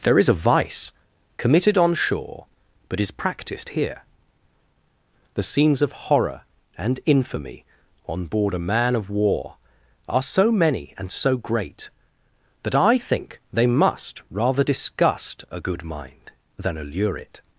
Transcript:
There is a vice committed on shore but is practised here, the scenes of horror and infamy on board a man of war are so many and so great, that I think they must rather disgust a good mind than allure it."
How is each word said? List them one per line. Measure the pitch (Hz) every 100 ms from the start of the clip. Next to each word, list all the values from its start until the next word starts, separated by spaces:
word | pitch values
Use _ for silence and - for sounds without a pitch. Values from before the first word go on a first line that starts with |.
There | - 151
is | 175
a |
vice | 90 98 147 - - - _ _ _ _ -
committed | 120 160 214 185
on | 170
shore | 170 - 82 67 - - _ _ _ _
but | -
is | 104
practised | - 185 - - - -
here, | 160 85 67 _ _ _ _ _ _ _ _ _ _ _ _ _
the | -
scenes | 98 - 151 135
of | 143
horror | - - 139 87 65 _ _ _ -
and | 104 131
infamy | - 139 127 80 67 - _ _ _ _ -
on | 87
board | 82 107 101
a | 90
man | 87 113 123
of | 120 95
war | 101 104 82 - - _ _ _ _ -
are | 127
so | - - 214
many | 220 165 107 71 -
and | 95
so | - 135 127
great, | - 113 82 - - _ _ _ _ _ _ _
that | 107
I | 139 185 247
think | - 117 - - _
they | - 123
must | 123 185 - - - _
rather | 95 120 131
disgust | 139 131 - - 165 - - - -
a | 87
good | 80 85
mind | 82 76 67 - - _ _ -
than | 92 80
allure | 73 80 104 76
it." | - - _